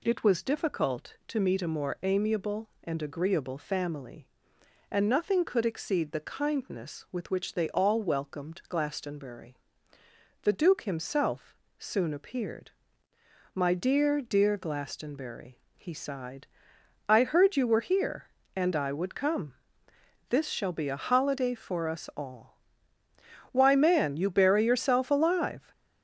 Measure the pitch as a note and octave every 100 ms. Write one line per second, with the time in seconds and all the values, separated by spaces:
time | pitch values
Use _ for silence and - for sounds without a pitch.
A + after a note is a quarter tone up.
0 | A#3 - A3 F3+ - D4 D#4+ - D3 B2+
1 | - - - A3 F#3+ F#3 E3+ D#3 C#3+ -
2 | F#3+ G3 G#3+ G#3+ G#3 G#3 A3 _ - E3
3 | D3 E3 F#3+ F3 C3 C3+ - F#3+ F3+ D3+
4 | B2+ - - _ _ _ _ _ _ G3+
5 | G#3 C4 - F#4+ E4+ B3 A3+ - - F#3
6 | D#3 D#3 - - D4 D4 - B2 C3 -
7 | - F3+ - F#3 - - D#3+ - G3 A3+
8 | F#3+ C#3 C#3+ D3+ D3 D#3+ _ E3+ D3+ -
9 | D3 D3 C3+ A#2+ A#2+ - _ _ _ -
10 | _ _ _ _ G#3 G3 E4 F#4+ A3 E3
11 | - D4 G#3 B2 - _ _ _ - G#3
12 | E3+ D3 - B3+ F#3+ A2 - _ _ _
13 | _ _ _ _ _ F#3 F3+ F3+ B3+ C#4
14 | D4 D4 B3 G3 G#3 G3+ D#3+ D3 C#3+ -
15 | D3+ C#3 B2+ A#2+ C3 - _ _ - D#3
16 | - C#3 B2+ C3+ - _ _ _ _ _
17 | - A3 B3 E4+ G4 C#4+ B3 A3+ - G4
18 | - - - _ _ - F#3 E3 C#3 C#3+
19 | F3+ - C#4+ D#4+ D3+ _ _ _ _ _
20 | _ _ _ C#4 D4+ - F#3+ D#3+ C#3+ C#3
21 | - B3+ C#4 C4+ B3+ A#3+ - F3 D#3+ D#3+
22 | - - C3+ B2+ - _ _ _ _ _
23 | _ _ - - - B3 C4+ C#4 D#4 F4
24 | D#3 C#3+ F#3+ F#3+ F#3+ G#3 A3+ B3 - B3
25 | B3+ C#4+ D#4+ F#4 C4+ - _ _ _ _